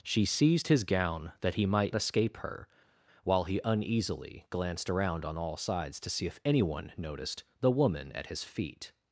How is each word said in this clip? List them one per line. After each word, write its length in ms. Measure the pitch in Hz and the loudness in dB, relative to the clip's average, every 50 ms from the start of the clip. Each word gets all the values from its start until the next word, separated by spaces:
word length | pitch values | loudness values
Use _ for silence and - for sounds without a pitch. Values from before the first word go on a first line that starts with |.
| _ | _
She 220 | - - 113 104 | 0 2 2 2
seized 420 | - - - 143 156 170 160 - | 2 4 4 6 6 6 4 4
his 160 | - 156 131 101 | 4 4 4 4
gown 480 | - 98 92 90 85 82 80 78 87 - _ | 2 2 2 2 0 -2 -4 -8 -10 -8 _
that 140 | - 92 87 | -2 0 2
he 100 | 107 104 | 2 2
might 300 | 95 101 104 104 - - | 4 4 4 4 4 0
escape 420 | 107 - - - 110 110 113 - | -2 -2 2 2 2 2 2 -2
her, 300 | - - - - - - _ _ _ _ _ _ _ _ _ - _ _ | -6 -10 -10 -10 -10 -14 _ _ _ _ _ _ _ _ _ -20 _ _
while 200 | 90 95 92 90 | 2 2 2 2
he 160 | 85 95 98 - | 0 -2 0 2
uneasily 840 | 113 110 107 104 78 117 113 95 - 98 - - - - - - _ | 2 2 2 2 0 0 0 0 -2 -4 -6 -6 -12 -14 -18 -14 _
glanced 400 | - 90 90 90 87 - - - | -4 -2 -2 -2 -4 -4 -2 0
around 340 | 90 92 98 92 85 82 76 | 0 2 2 2 0 -2 -4
on 120 | 76 78 | -4 -4
all 200 | 82 85 82 78 | -4 -4 -6 -6
sides 440 | - - - 98 87 80 73 71 - | -6 -4 -2 -2 -2 -2 -6 -8 -10
to 100 | - - | -8 -8
see 160 | - - 98 | -6 -4 -4
if 140 | 85 - - _ | -6 -6 -4 _
anyone 480 | 143 147 139 101 80 76 73 - - - | 2 2 4 2 2 0 -6 -8 -10 -10
noticed 480 | - 85 78 73 69 65 - - - - _ _ _ | -8 -8 -6 -6 -6 -8 -8 -10 -10 -14 _ _ _
the 100 | - 127 | 2 2
woman 420 | 123 135 147 113 82 71 69 69 | 4 4 2 2 2 -2 -6 -8
at 140 | - - - | -10 -10 -10
his 160 | - 87 - | -8 -10 -10
feet. 500 | - - - - 95 73 - _ - - _ _ _ _ | -10 -8 -6 -6 -6 -6 -8 _ -18 -18 _ _ _ _